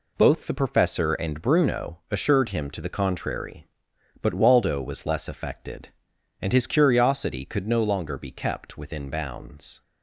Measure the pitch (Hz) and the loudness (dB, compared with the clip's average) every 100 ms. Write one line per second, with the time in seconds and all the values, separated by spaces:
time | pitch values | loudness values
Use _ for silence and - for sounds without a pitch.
0 | _ - 113 160 - 139 139 110 90 - | _ 4 4 4 -2 -2 0 2 2 2
1 | 80 78 80 76 117 170 143 55 52 - | 0 0 -2 -2 2 4 2 0 -6 -10
2 | _ 104 - 139 120 90 69 - 82 - | _ -2 2 2 2 -2 -4 -6 -6 -2
3 | 98 90 - 60 52 78 - _ _ _ | -2 -2 -4 -6 -8 -12 -20 _ _ _
4 | _ - 110 92 117 127 92 71 65 69 | _ -4 -2 4 6 6 4 -2 -4 -6
5 | 78 78 - 73 73 - - 55 - _ | -2 -4 -4 -8 -10 -10 -12 -12 -14 _
6 | _ _ _ _ 98 123 - - 143 120 | _ _ _ _ 0 0 2 4 6 6
7 | 123 139 - 127 131 104 98 117 104 98 | 4 2 -4 -4 -6 -6 -2 0 0 -2
8 | 78 69 67 - - 62 - - 73 76 | -2 -6 -8 -6 -6 -6 -10 -12 -8 -8
9 | 69 78 73 57 - - - - _ _ | -6 -6 -6 -8 -12 -10 -10 -10 _ _